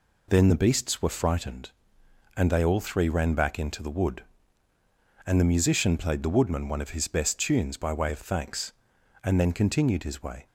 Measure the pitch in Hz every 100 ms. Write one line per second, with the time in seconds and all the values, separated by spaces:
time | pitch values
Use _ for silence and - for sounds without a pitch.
0 | _ _ - 95 95 80 101 131 - -
1 | 85 - 85 82 - 64 65 _ _ _
2 | _ _ _ - 90 85 85 101 - 98
3 | 85 82 82 76 73 - 76 - 76 80
4 | 85 64 - _ _ _ _ _ _ _
5 | _ _ - 92 87 85 80 160 95 82
6 | 80 73 78 104 110 76 71 73 71 80
7 | - 85 76 - - 147 71 69 78 78
8 | 78 76 - 92 69 - - _ _ _
9 | _ _ 95 92 87 85 101 - 147 87
10 | 78 67 71 64 -